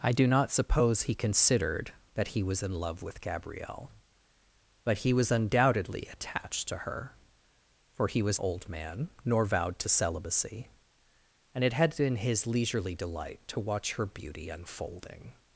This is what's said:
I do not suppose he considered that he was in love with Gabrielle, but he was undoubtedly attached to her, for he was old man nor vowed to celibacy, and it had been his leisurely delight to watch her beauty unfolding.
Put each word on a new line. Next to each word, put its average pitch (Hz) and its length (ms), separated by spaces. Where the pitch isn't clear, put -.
I 120 80
do 127 140
not 131 260
suppose 120 520
he 120 100
considered 98 800
that 104 140
he 107 120
was 95 220
in 95 100
love 85 300
with - 180
Gabrielle, 82 720
but 110 160
he 127 140
was 123 180
undoubtedly 117 800
attached - 580
to 87 80
her, - 380
for 107 140
he 113 160
was 101 180
old 92 320
man 85 400
nor 113 200
vowed 90 360
to 107 80
celibacy, - 800
and 127 120
it 123 80
had 156 240
been 135 200
his 113 300
leisurely 113 480
delight 82 540
to - 100
watch 104 360
her 107 120
beauty 80 420
unfolding. - 840